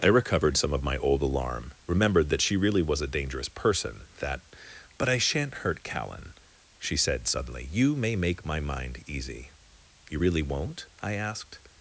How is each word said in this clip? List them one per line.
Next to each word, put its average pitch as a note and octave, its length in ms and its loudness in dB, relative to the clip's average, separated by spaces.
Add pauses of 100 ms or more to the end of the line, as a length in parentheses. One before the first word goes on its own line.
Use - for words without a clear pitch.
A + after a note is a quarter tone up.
I - 40 6
recovered F#2 500 6
some D2 160 2
of C#2+ 80 0
my C#2 160 0
old C#2 240 4
alarm, B1+ 520 -2 (120)
remembered F2 440 2
that - 120 2
she - 140 2
really G2 260 2
was D2 200 0
a C#2+ 60 -2
dangerous C2+ 420 -6
person; - 540 -2 (160)
that... C2+ 220 -4 (560)
"But B2+ 120 2
I B2+ 80 4
sha'n't C#3+ 380 0
hurt - 280 -4
Callan," - 500 -8 (440)
she - 180 -4
said, C2 320 0
suddenly, B1 420 -4
"you C3 280 4
may A2+ 180 0
make F2+ 300 0
my D#2 160 -2
mind C2 460 -6
easy." B1+ 440 -8 (580)
"You D2+ 100 -4
really E2+ 260 4
won't?" D2 440 -4 (140)
I G2+ 120 -4
asked. G#2+ 460 -8 (220)